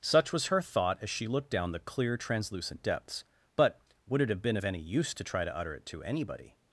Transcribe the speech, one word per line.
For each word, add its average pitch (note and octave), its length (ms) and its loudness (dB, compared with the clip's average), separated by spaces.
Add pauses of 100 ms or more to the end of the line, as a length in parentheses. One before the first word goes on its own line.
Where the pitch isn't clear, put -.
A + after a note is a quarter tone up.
Such - 320 4
was E3 140 0
her F#3+ 140 2
thought F#2 400 2
as G#2+ 80 -6
she - 180 -4
looked C3+ 240 -2
down F2+ 200 2
the E2+ 80 -4
clear, A#2+ 380 0
translucent G#2+ 640 -4
depths; - 420 -2 (320)
but C#3 240 4 (280)
would C3+ 140 2
it C3 80 2
have G2 120 0
been A2 160 2
of F#2+ 80 0
any F#2+ 160 -2
use F#2 360 -2
to - 80 -12
try F#2 220 -2
to E2+ 100 -4
utter D#2+ 200 -4
it - 120 -14
to D2 160 -10
anybody? D2 520 -6 (180)